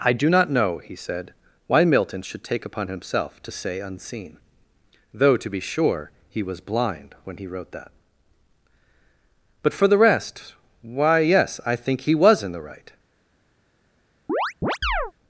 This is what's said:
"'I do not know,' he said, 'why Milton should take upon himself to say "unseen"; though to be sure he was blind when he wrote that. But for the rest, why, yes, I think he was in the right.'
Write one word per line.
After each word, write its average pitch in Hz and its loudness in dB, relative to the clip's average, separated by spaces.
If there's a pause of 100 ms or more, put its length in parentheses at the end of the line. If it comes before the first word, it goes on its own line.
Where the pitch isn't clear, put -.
"'I 123 4
do 127 2
not 180 4
know,' 101 2
he - -14
said, 90 -8 (340)
'why 143 4
Milton 110 2
should - -12
take - -6
upon 101 -6
himself 92 -6
to - -12
say 92 -8
"unseen"; 95 -12 (760)
though 127 4
to 110 -6
be 95 -4
sure 90 -2 (180)
he - -6
was 90 -6
blind 95 -4 (100)
when 92 -12
he 95 -12
wrote 90 -10
that. - -14 (1700)
But 147 2
for 196 2
the 202 6
rest, 202 2 (300)
why, 143 2
yes, 160 2
I 117 0
think 131 -4
he 156 2
was 175 6
in 90 -6
the 85 -8
right.' 71 -18 (2250)